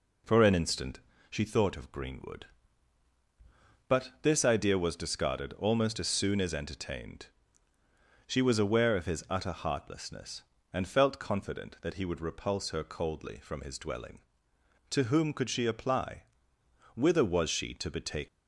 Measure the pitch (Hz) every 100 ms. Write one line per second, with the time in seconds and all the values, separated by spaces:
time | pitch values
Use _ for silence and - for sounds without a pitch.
0 | _ _ - 113 107 90 78 - 65 -
1 | _ _ _ - 104 120 98 78 64 71
2 | 65 65 50 50 - _ _ _ _ _
3 | _ _ _ _ - _ _ _ _ 127
4 | - _ 147 156 127 113 101 95 85 -
5 | 82 - 71 65 69 - 101 113 110 113
6 | 87 - 101 101 90 76 71 - - 64
7 | 55 50 - _ _ _ _ _ _ _
8 | _ _ - 135 127 110 101 113 117 101
9 | 85 78 - 92 95 82 82 71 - 50
10 | - 50 - - _ _ _ 90 90 135
11 | 139 - - 101 - 71 - - 85 92
12 | 92 78 82 - 101 98 - 80 76 -
13 | 82 78 - - - 78 69 67 78 60
14 | 57 - _ _ _ _ _ _ _ -
15 | 117 151 156 - 123 - 117 110 - 131
16 | - - _ _ _ _ _ _ - -
17 | 156 165 110 87 80 - 60 - 82 78
18 | - 76 71 _